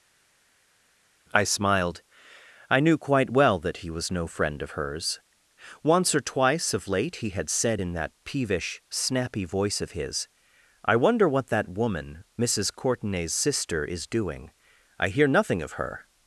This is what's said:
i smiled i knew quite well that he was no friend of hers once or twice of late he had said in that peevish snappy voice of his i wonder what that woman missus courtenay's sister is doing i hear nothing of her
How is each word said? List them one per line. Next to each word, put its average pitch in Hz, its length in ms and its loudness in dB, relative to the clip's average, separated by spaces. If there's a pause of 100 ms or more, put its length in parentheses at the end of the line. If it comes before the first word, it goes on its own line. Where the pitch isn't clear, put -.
(1300)
i 104 100 4
smiled 95 600 0 (680)
i 131 100 4
knew 156 180 4
quite 135 320 2
well 120 300 4
that 80 180 -4
he 85 120 -10
was 82 220 -6
no 85 160 -2
friend 76 340 -4
of 71 120 -10
hers 73 480 -6 (640)
once 175 320 4
or 139 60 4
twice 135 520 0
of 95 160 -4
late 104 280 0
he 107 140 -6
had 85 180 -6
said 113 320 0
in 90 140 -4
that 80 200 -4 (120)
peevish 98 640 -4
snappy 127 560 -2
voice 98 360 0
of - 120 -6
his 69 340 -6 (580)
i 107 120 6
wonder 196 320 4
what 135 180 2
that 107 220 0
woman 90 560 -4 (120)
missus 113 360 0
courtenay's 98 600 -2
sister 85 520 -2
is 85 200 -6
doing 82 460 -4 (480)
i 90 80 2
hear 135 220 4
nothing 131 340 2
of 67 160 -6
her 62 300 -6 (180)